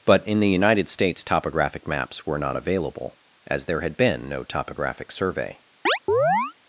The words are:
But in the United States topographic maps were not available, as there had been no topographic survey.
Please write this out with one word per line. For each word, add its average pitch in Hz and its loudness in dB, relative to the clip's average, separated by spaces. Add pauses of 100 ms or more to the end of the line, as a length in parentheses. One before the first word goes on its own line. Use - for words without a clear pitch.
But 98 6
in 107 2
the 104 4
United 98 4
States - 0
topographic 76 0
maps 71 -2
were 76 -2
not 67 -2
available, 71 -4 (300)
as 71 -4
there 80 -2
had 78 -6
been 73 2
no 67 -6
topographic - -6
survey. 73 -4 (1080)